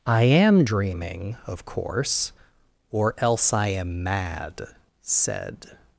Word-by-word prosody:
"I 115 -1 +3
am 180 - +7
dreaming, 100 - -4
of 90 0 -11
course, - - -2 0.6
or 110 +1 -1
else 115 -3 +2
I 105 -2 0
am 90 -2 -5
mad," 90 -3 -6 0.3
said. - - -1
105 Hz, 110 wpm, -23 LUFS, 90-115 Hz, 0.6 s, am